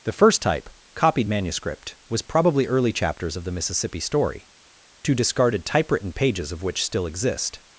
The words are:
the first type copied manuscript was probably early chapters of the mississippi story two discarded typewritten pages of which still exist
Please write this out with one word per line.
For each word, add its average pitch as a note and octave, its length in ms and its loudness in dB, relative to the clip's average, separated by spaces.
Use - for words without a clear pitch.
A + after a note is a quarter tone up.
the A2+ 80 -4
first G#3 300 6
type D#2+ 260 -2
copied C#3+ 340 2
manuscript F#2 720 -4
was A2+ 140 -2
probably D#3+ 440 2
early B2 280 2
chapters E2 420 -2
of F2 80 -8
the F2+ 80 -4
mississippi F2 480 -4
story - 480 -2
two C#3+ 120 2
discarded A#2 520 2
typewritten C#3+ 480 0
pages F2+ 380 -2
of E2 100 -8
which F#2 220 -2
still F#2 220 -2
exist F2 540 -4